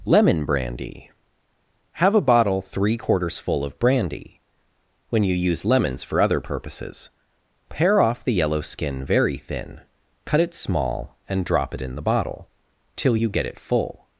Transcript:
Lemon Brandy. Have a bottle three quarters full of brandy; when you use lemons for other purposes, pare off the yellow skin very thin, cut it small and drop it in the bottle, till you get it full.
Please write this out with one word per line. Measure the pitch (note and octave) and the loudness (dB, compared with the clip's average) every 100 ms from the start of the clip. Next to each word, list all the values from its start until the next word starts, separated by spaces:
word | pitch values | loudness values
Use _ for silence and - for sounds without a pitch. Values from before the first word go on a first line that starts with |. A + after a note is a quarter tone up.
| G#2 | 4
Lemon | F3 G3+ E2+ | 4 4 2
Brandy. | D2+ C#2 B1 B1 A1+ G1+ - _ _ _ _ _ _ _ _ | 0 -2 -2 -6 -10 -12 -20 _ _ _ _ _ _ _ _
Have | - F#3 | -2 2
a | G#3 | 2
bottle | B2+ A#2+ G#2 F#2+ | 4 4 4 0
three | - - G#2 A2+ | -4 -2 0 0
quarters | - F#2+ E2+ - | 0 0 0 -2
full | - D2+ | -2 -2
of | C#2+ - | -2 0
brandy; | B2 C3+ F2 A1+ - _ _ _ _ _ _ _ _ | 2 2 -2 -6 -12 _ _ _ _ _ _ _ _
when | A2 | 0
you | G2 | 2
use | F2+ F2+ E2 | 2 2 0
lemons | - B2+ D#2 B1 | 2 2 2 -4
for | - E2 | -2 0
other | G2+ D#2 | 2 0
purposes, | - C#2 - - G1+ - - _ _ _ _ _ _ | -2 -8 -4 -6 -4 -4 -4 _ _ _ _ _ _
pare | - F3 G#3 | 0 2 4
off | A#2 A#2+ | 2 0
the | - | -2
yellow | G2+ D#2 D#2 | 0 2 0
skin | - - D2+ C2+ | -2 -2 -4 -4
very | C2+ G#2+ A2+ C2+ | 0 0 0 -2
thin, | - C2+ G#1 - _ _ _ _ | -6 -8 -8 -14 _ _ _ _
cut | - D#3 | -2 0
it | E3+ | 2
small | - - E2+ B1 A1 A#1 _ _ | 0 0 0 0 -4 -8 _ _
and | F#2+ | -4
drop | F2 D#2+ C#2 | 2 0 0
it | C2 | -6
in | C2 C2+ | -6 -4
the | |
bottle, | F#2 A#2 E2 - - _ _ _ _ | 0 0 -2 -8 -16 _ _ _ _
till | - C3+ | -2 0
you | A2+ A2+ | 2 0
get | F#2 B1+ | -2 -4
it | - | -8
full. | - B2 D#2+ - _ | -2 -2 -2 -10 _